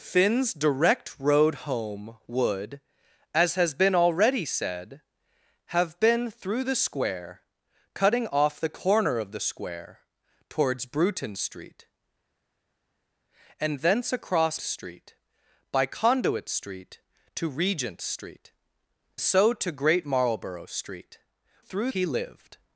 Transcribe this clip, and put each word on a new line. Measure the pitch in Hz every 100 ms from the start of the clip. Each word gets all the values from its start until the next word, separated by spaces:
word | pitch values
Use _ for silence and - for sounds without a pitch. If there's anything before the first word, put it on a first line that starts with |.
Finn's | - 185 196 240 254
direct | 151 151 135 165 247 - -
road | 135 147 156
home | 151 147 123 110 101 104 113
would, | - 123 117 98 107 139 _ _ _ _ _
as | 156 175
has | 185 170
been | 139 190
already | 185 175 165 220 269
said, | 151 - 101 90 95 143 _ _ _ _ _ _ _
have | 175 170 -
been | 226 233 240
through | - 180 233
the | 262
square, | 254 - 139 113 92 87 90 _ _ _ _ _
cutting | - 196 240 233
off | 143 147 -
the | 160
corner | - 185 214 180 120
of | 98
the | 104
square, | - - 95 85 90 101 _ _ _ _ _
towards | - 135 127 -
Bruton | 147 185 190 120
Street, | 98 - 87 87 - _ _ _ _ _ _ _ _ _ _ _ _ _ _ _ _ - _
and | 156 143
thence | 160 220 -
across | 254 - 170 160 -
Street | - - 180 180 - _ _ _ _ _ _
by | 131 135
Conduit | - 226 262 202 113 -
Street | - 101 95 92 - _ _ _ -
to | 165
Regent | 131 185 170 120 87
Street, | - - 92 - - _ _ _ _ _ _ -
so | - 185 214
to | 233 180
Great | 139 143 175 143
Marlborough | 131 127 110 98 87 85
Street, | - - 90 - - _ _ _ _
through | _ 190 247
he | 196 175
lived. | 120 85 62 _ - _